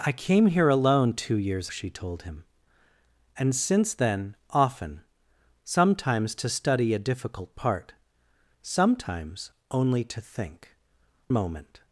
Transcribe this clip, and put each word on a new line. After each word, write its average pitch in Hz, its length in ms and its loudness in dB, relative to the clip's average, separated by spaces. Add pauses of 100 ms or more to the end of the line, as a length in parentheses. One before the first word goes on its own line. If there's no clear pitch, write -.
"I 147 80 0
came 202 360 4
here 170 200 4
alone 135 460 4
two 113 240 -2
years," 95 320 -2
she - 220 -8
told 87 320 -10
him, 78 220 -12 (920)
"and 131 180 0
since 202 380 0
then 101 420 -2 (140)
often, 104 540 -2 (600)
sometimes 135 720 2
to 123 120 -6
study 123 460 0
a 104 100 -4
difficult 127 500 -6
part, 104 380 -4 (720)
sometimes 95 880 -2 (200)
only 127 340 0
to - 180 -10
think. - 480 -10 (600)
Moment." 87 500 -4 (120)